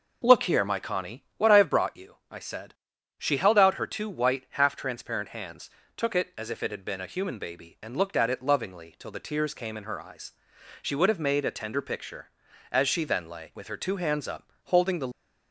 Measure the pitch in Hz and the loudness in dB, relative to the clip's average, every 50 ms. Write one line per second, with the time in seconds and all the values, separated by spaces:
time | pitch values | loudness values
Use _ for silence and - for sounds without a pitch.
0 | _ _ _ _ - 240 247 247 - - 156 117 98 101 101 95 - - 107 95 | _ _ _ _ 8 8 8 8 8 2 2 2 2 2 -2 -4 -4 -4 -4 -4
1 | 90 90 110 139 _ _ _ _ 208 220 208 202 196 143 139 113 95 - _ - | -4 -6 -10 -12 _ _ _ _ 6 8 8 8 8 6 4 2 2 2 _ -10
2 | 92 - 87 _ _ _ 113 101 - - - 92 101 98 - _ _ _ _ _ | -18 -18 -20 _ _ _ -14 -12 -10 -8 -10 -10 -10 -12 -20 _ _ _ _ _
3 | _ _ _ _ - - 151 131 147 202 226 208 190 190 185 - 113 - - - | _ _ _ _ -2 -2 0 4 4 6 6 8 6 6 4 0 -6 -6 -4 -6
4 | 214 220 170 117 123 127 131 131 _ _ - - 143 143 - - - 135 120 120 | -6 -6 -2 2 2 2 2 0 _ _ 0 2 2 2 2 -2 -6 -6 -6 -6
5 | - - 117 107 104 - - 113 98 85 82 76 - - _ _ _ _ _ - | -8 -6 -6 -6 -6 -8 -10 -10 -10 -10 -12 -14 -18 -20 _ _ _ _ _ -4
6 | - 226 - 180 180 - _ - 113 110 113 - 120 107 107 98 95 104 98 92 | -4 0 0 0 -2 -2 _ -10 -6 -6 -4 -4 -4 -4 -4 -6 -6 -6 -6 -6
7 | 92 92 - 175 196 196 131 101 92 85 85 87 82 82 - _ - 113 120 143 | -6 -8 -6 -4 -4 -4 -4 -6 -8 -8 -8 -12 -16 -20 -18 _ -12 -8 -2 -2
8 | 196 - - 139 117 117 127 - 127 139 143 131 117 95 92 87 82 82 - _ | -2 0 2 2 2 2 0 -2 2 2 2 2 0 -8 -10 -14 -16 -16 -16 _
9 | - 110 98 98 - - 147 151 151 147 - - 120 110 110 110 101 107 104 80 | -14 -10 -10 -10 -8 -4 -4 -2 -2 -4 -4 -8 -8 -8 -8 -8 -8 -8 -8 -8
10 | 85 90 87 85 - - _ _ _ _ _ - - - - - - - 143 139 | -10 -14 -16 -16 -16 -18 _ _ _ _ _ -20 -20 -20 -20 -10 -6 -4 0 2
11 | 170 202 214 165 156 139 139 143 139 123 - - 113 107 113 139 - - 120 - | 2 2 2 0 0 0 0 0 0 -2 -4 -4 -8 -4 -4 -4 -4 -4 -8 -6
12 | - - - - - _ _ _ _ _ - - - - - 127 139 135 - 170 | -6 -14 -14 -14 -16 _ _ _ _ _ -20 -20 -12 -2 0 0 2 2 0 -2
13 | 160 139 104 90 85 80 85 82 80 80 _ 107 98 - 107 - - 185 202 185 | -2 -2 -2 -4 -4 -8 -12 -12 -12 -12 _ -14 -10 -10 -8 -6 -4 -4 -4 -2
14 | 175 151 151 151 - 104 82 73 _ _ _ _ _ - - 180 180 185 180 165 | -2 -2 -2 -2 -4 -6 -8 -8 _ _ _ _ _ 2 2 4 4 2 -2 -2
15 | 139 123 123 _ _ _ _ _ _ _ | -4 -6 -8 _ _ _ _ _ _ _